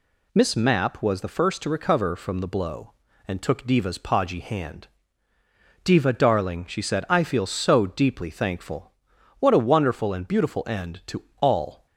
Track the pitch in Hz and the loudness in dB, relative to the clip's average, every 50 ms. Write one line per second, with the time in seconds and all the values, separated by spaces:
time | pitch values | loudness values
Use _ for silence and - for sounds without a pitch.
0 | _ _ _ _ _ _ _ 190 254 - - 117 110 131 120 92 95 123 - - | _ _ _ _ _ _ _ 2 2 4 2 0 2 2 2 2 0 -2 -4 -2
1 | - 104 98 92 - 101 - - 165 190 - - - 147 156 160 - - 175 127 | -2 -2 -2 -2 -6 -8 -4 -2 -2 -2 -2 -4 -6 -6 -6 -4 0 0 0 2
2 | 101 85 85 - - - 92 92 92 92 - 98 90 82 73 58 - - _ _ | 0 -2 -4 -6 -6 -6 -6 -4 -6 -4 -4 -4 -4 -4 -6 -10 -14 -18 _ _
3 | _ _ _ _ _ - 98 92 - - 135 - - 120 131 123 92 95 87 - | _ _ _ _ _ -8 -8 -4 -2 -4 -4 -2 0 0 0 0 0 -2 -8 -8
4 | - - 120 104 92 87 90 85 - - 113 98 85 78 82 - - _ _ _ | -4 -2 0 0 0 -2 -6 -10 -10 -8 -8 -8 -8 -10 -12 -16 -20 _ _ _
5 | _ _ _ _ _ _ _ _ _ _ _ _ _ _ _ _ _ - 185 165 | _ _ _ _ _ _ _ _ _ _ _ _ _ _ _ _ _ 4 4 6
6 | 131 135 120 - 135 120 110 107 95 92 87 85 87 - - 110 101 - 107 98 | 6 2 2 4 4 4 4 4 0 -2 -6 -6 -8 -8 -8 -8 -4 -2 -2 -4
7 | 92 - 180 175 165 - - 117 95 - - - - - 156 123 101 92 - - | 0 0 0 0 0 0 -2 -2 -2 -2 -6 -4 2 4 4 4 4 0 0 0
8 | 139 131 - - 87 82 - - 113 98 90 82 - - 80 71 - - _ _ | 0 0 0 -4 -10 -10 -6 -4 -4 -4 -4 -6 -8 -12 -12 -12 -12 -18 _ _
9 | _ _ _ _ _ _ _ _ - 277 233 156 113 113 151 160 147 131 113 - | _ _ _ _ _ _ _ _ 2 4 4 4 4 4 4 4 4 2 0 -2
10 | 113 104 95 90 92 - 196 220 180 131 - 101 - - 113 98 90 85 85 - | -4 -4 -4 -4 -6 -2 0 0 0 0 -4 -6 -6 -4 -6 -6 -6 -10 -12 -14
11 | _ - - - _ _ _ _ 143 139 110 85 69 - - _ _ _ _ | _ -10 -10 -10 _ _ _ _ 2 2 2 0 -2 -8 -12 _ _ _ _